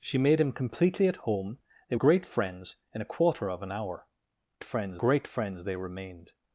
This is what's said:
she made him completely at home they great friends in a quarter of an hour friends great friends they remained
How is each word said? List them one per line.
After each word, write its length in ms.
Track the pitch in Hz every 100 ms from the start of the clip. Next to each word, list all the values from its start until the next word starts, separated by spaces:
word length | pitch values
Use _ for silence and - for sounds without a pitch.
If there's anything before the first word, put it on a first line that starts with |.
she 140 | - 131
made 240 | 135 156
him 100 | 147
completely 560 | - 123 - 180 180 190
at 200 | 180 -
home 320 | 101 95 123 _ _ _
they 60 |
great 320 | 120 135 185 -
friends 500 | - 95 92 92 - _
in 60 | 113
a 60 | 104
quarter 440 | - 170 - 101
of 120 | 90
an 100 | 98
hour 340 | 101 101 87 _ _ _ _ _ _
friends 380 | - 113 98 90
great 300 | 117 143 -
friends 380 | - 101 92
they 120 | 92 92
remained 560 | 92 92 95 87 85 _ _